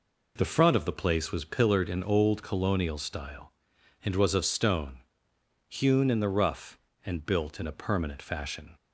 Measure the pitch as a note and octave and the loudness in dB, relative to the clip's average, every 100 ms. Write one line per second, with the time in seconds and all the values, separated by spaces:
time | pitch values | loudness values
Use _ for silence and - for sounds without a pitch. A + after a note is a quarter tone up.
0 | _ _ _ - - - E3 A#2 D#2+ - | _ _ _ -4 0 6 6 6 0 -2
1 | F#2 E2 - F2 - - A2+ G2 F2+ F2+ | 0 0 -2 -6 -6 2 4 4 2 -4
2 | F#2 G#2 G#2+ G#2 - F#2+ F#2+ F#2+ F2 D2+ | 2 4 4 0 -2 0 2 2 0 -4
3 | - - C#2+ C#2+ D2+ _ _ _ _ _ | -8 -8 -10 -12 -18 _ _ _ _ _
4 | G#2+ F#2 G2 F#2 E2 - A2 E2+ C#2+ C2 | -4 2 2 2 0 0 0 0 -4 -12
5 | _ _ _ _ _ _ _ - C3+ C3+ | _ _ _ _ _ _ _ -2 2 2
6 | C3+ A2+ G#2 G2 F2+ C#2+ - - _ _ | 2 0 0 2 0 -2 -16 -20 _ _
7 | - F2 D2+ F#2 D2+ - D#2 - - G2 | -6 -6 0 0 0 -6 -8 -6 -2 -2
8 | D#2 C#2+ - D#2 D2 - D2 - _ | -2 -6 -6 -6 -6 -10 -14 -20 _